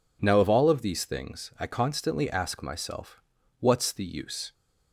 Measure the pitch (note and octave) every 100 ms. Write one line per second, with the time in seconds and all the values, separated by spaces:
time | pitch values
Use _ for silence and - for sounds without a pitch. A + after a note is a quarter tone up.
0 | _ _ G2+ G#2 G2 A2 D#3 D3 G#2+ D#2+
1 | - C2 - - - - F2 - B2+ D3
2 | - D3 D3 F#2 F2+ - C2 F2 - F2
3 | - - _ _ _ _ A#2 B2 - -
4 | F#2 E2 - - - _ _ _ _